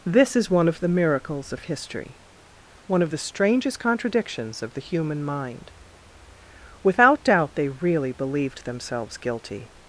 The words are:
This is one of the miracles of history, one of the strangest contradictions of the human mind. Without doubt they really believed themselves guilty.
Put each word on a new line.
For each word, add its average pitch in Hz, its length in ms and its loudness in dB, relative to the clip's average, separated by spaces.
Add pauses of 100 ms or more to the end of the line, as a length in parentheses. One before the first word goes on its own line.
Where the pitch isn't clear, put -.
This 226 300 4
is 233 140 2
one 175 180 4
of 165 120 0
the 180 80 -2
miracles 156 640 -2
of - 120 -12
history, - 520 -10 (720)
one 180 160 2
of 156 80 -2
the 151 80 -4
strangest 247 640 0
contradictions 220 840 -2
of 113 100 -8
the - 80 -8
human 151 420 -4
mind. 143 500 -8 (1080)
Without 247 400 6
doubt 175 340 4
they 147 120 0
really 139 460 0
believed 139 500 -4
themselves 120 540 -8
guilty. 113 540 -8 (160)